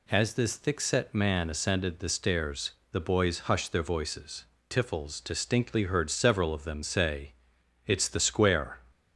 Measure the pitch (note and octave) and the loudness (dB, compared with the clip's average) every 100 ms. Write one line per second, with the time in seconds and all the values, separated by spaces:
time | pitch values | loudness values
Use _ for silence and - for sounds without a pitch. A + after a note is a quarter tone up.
0 | - G2+ A2 - A2 - - C#3+ - C3+ | 2 2 2 0 -2 0 -4 -2 0 0
1 | - G#2+ G2+ F#2 E2 D#2+ - F#2+ F#2 D#2+ | 0 0 2 2 0 -2 0 0 0 -4
2 | E2 - G#2 F2 D2+ C#2+ - - _ G2 | -6 -2 0 0 -2 -6 -10 -10 _ -6
3 | E2+ F2+ F2+ E2 - G2+ - F2 E2 E2 | 0 2 2 0 0 0 0 -4 -2 -4
4 | D2 - - - - _ _ - A#2+ E2 | -4 -10 -12 -16 -16 _ _ -2 -2 -4
5 | D2 - - E2+ - A#2+ A#2+ A#2 F#2 F2+ | -6 -10 -8 -6 0 0 2 0 2 0
6 | D#2 - B2 G2+ E2 D#2 D2 D2+ D2 G2+ | 0 2 4 4 0 -2 -6 -8 -2 0
7 | E2 C#2+ C#2+ _ _ _ _ _ - G2+ | 0 0 -10 _ _ _ _ _ -2 -2
8 | - F#2+ - - G#2 E2 C#2+ - - _ | 0 0 -2 4 6 6 0 -12 -20 _
9 | _ | _